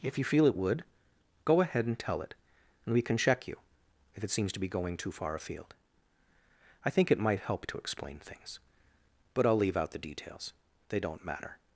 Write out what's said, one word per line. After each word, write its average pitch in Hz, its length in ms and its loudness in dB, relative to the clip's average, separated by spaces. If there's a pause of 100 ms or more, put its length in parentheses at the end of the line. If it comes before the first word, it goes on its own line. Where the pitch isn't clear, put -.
If 123 160 -6
you 135 60 0
feel 151 220 6
it 113 100 6
would, 90 280 0 (600)
go 165 160 6
ahead 123 240 0
and 117 120 -2
tell 85 240 -4
it, - 140 -12 (500)
and 113 80 0
we 117 80 4
can 117 160 0
check - 300 2
you - 120 -12 (560)
if 98 80 -6
it 101 80 -6
seems 101 220 0
to - 60 -8
be 95 80 0
going 90 300 -4
too 92 140 -6
far 80 240 -4
afield." 82 380 -10 (1080)
"I 143 60 2
think 185 220 4
it - 80 6
might 104 200 2
help - 280 -4
to - 100 -10
explain - 420 -10
things. - 400 -16 (760)
But 123 120 4
I'll 113 100 6
leave 95 220 2
out 82 140 -2
the - 80 -12
details - 540 -14 (360)
they 104 100 0
don't 82 240 -6
matter." - 360 -8 (160)